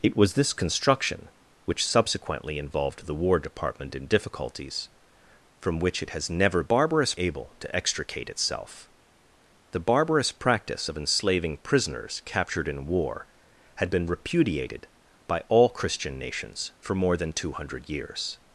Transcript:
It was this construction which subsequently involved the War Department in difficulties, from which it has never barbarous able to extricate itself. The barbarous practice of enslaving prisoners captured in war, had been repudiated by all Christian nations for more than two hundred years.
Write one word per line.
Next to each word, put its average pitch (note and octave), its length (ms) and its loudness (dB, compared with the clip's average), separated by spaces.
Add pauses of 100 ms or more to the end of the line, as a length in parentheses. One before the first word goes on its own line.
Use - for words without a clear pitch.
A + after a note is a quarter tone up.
It - 140 2
was G2+ 160 6
this C#3+ 180 2
construction - 760 0 (360)
which - 200 0
subsequently D#2 720 0
involved D2 480 -2
the D#2 80 -4
War F2 240 4
Department C#2+ 560 -6
in C2+ 140 -8
difficulties, - 800 -2 (720)
from E2+ 180 0
which F2 240 0
it - 80 -6
has D#2 180 -6
never F2+ 360 2
barbarous D3 560 2
able F2 420 -2
to - 160 -6
extricate - 540 -4
itself. - 580 -6 (840)
The F2+ 80 -2
barbarous C#3+ 520 4
practice - 560 0
of D2+ 100 -6
enslaving E2 600 0
prisoners C#2+ 680 -2
captured F2 440 -2
in C#2 180 -6
war, E2 400 -2 (500)
had F2+ 140 0
been F2 160 2
repudiated F2 800 0 (400)
by E2+ 220 0
all A#2+ 200 8
Christian - 500 -4
nations - 600 -8
for - 160 -2
more F2+ 220 4
than D#2+ 160 -2
two D#2 200 -4
hundred C2+ 360 -8
years. - 500 -8 (160)